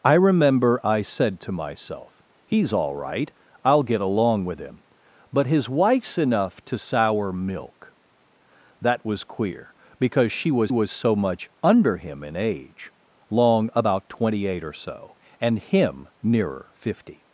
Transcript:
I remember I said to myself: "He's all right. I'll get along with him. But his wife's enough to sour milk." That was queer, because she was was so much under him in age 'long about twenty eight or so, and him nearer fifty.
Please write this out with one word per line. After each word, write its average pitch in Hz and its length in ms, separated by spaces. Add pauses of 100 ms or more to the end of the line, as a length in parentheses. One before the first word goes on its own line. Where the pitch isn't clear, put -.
I 143 120
remember 143 680
I 107 200
said 101 380
to - 100
myself: 73 720 (240)
"He's 196 260
all 76 220
right. 71 360 (320)
I'll 143 200
get 113 180
along 101 440
with 85 140
him. 65 240 (480)
But 139 160
his 135 220
wife's 202 480
enough 117 480
to 123 120
sour 110 540
milk." 92 640 (880)
That 120 240
was 107 180
queer, - 520 (240)
because 127 320
she - 180
was 117 220
was 110 220
so 110 260
much 95 340 (140)
under 175 320
him 73 260
in 76 140
age 87 560 (380)
'long 113 440
about 104 360
twenty 107 360
eight 92 160
or 78 120
so, - 420 (240)
and 117 180
him 95 500 (140)
nearer 101 520
fifty. - 600